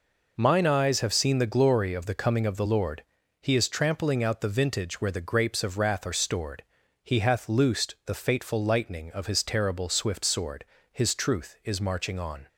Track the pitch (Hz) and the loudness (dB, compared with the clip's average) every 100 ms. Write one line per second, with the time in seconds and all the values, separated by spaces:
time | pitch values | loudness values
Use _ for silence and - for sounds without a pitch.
0 | _ _ _ - 117 175 170 143 135 127 | _ _ _ 2 4 4 4 4 2 2
1 | 113 - 139 135 117 123 135 123 95 90 | 0 0 2 2 2 4 4 4 2 -2
2 | 87 95 123 113 110 98 104 110 87 76 | -4 -2 0 2 0 0 0 2 0 -6
3 | - _ _ _ - 131 - - 151 160 | -14 _ _ _ 0 2 2 0 -2 0
4 | 156 131 113 110 107 104 139 104 90 - | 0 2 0 0 -2 0 0 -2 -6 -2
5 | 104 92 87 113 113 - 104 98 107 98 | -2 -2 0 0 2 0 -4 0 0 0
6 | 90 85 - 95 76 67 _ _ _ _ | -2 -2 -2 -2 -4 -10 _ _ _ _
7 | - 120 113 123 - 110 139 104 - - | 0 2 2 0 0 2 4 2 -4 -8
8 | - 101 - 123 - 113 107 117 113 85 | -8 -4 -2 -2 -2 -2 2 0 0 -10
9 | 80 101 95 98 - 113 101 87 90 - | -8 -8 -2 -2 0 0 0 -2 -2 -2
10 | 110 98 - - 82 69 - _ _ - | -2 -2 -2 -2 -4 -10 -16 _ _ -2
11 | 113 - - 101 - - - 95 98 92 | 0 0 -2 -2 -4 -12 -8 -4 -2 -2
12 | - 92 85 71 69 | -4 -6 -6 -10 -16